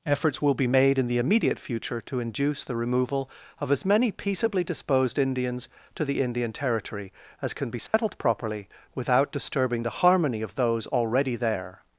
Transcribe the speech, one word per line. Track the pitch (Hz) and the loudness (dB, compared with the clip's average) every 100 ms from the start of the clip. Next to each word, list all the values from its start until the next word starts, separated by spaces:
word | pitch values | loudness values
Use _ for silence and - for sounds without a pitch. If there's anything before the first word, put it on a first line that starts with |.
Efforts | - 143 160 - | 0 0 0 0
will | 147 | 0
be | 131 | 2
made | 123 131 135 131 | 2 4 4 2
in | 123 | 2
the | 120 | 0
immediate | 123 220 147 120 | 2 2 2 -2
future | - 117 - 120 | -6 -6 -4 -8
to | - 127 | -4 -4
induce | 117 110 143 143 | -4 -2 -2 -2
the | - | -6
removal | 117 120 127 123 139 135 - - - | -4 0 0 2 -2 -4 -14 -20 -8
of | 131 | 0
as | 135 | 0
many | 185 208 240 | 2 2 2
peaceably | - 202 196 185 180 | 0 -4 0 0 0
disposed | 175 156 - 131 131 - | -2 -6 0 2 2 2
Indians | 135 127 127 123 - - - | 0 0 -2 -4 -10 -18 -20
to | - | -6
the | 139 139 | -2 0
Indian | 127 120 117 | 0 0 -4
Territory | - 139 113 - 104 98 - - - | -2 0 0 -2 -10 -10 -16 -20 -8
as | 131 | -6
can | - 123 | -4 -4
be | 113 | -4
settled | - 226 226 - | 0 0 0 0
properly | 131 113 110 107 98 - - - | 0 0 -4 -6 -10 -20 -10 -6
without | 123 127 143 | 2 2 2
disturbing | 131 - 143 127 117 | -4 -4 0 0 0
the | 113 - | -2 2
harmony | 180 185 156 110 | 4 6 2 0
of | 107 - | -4 0
those | 120 117 - | 2 0 0
already | 120 113 123 131 113 | -2 2 2 0 0
there. | 117 98 92 95 _ | 0 0 -6 -14 _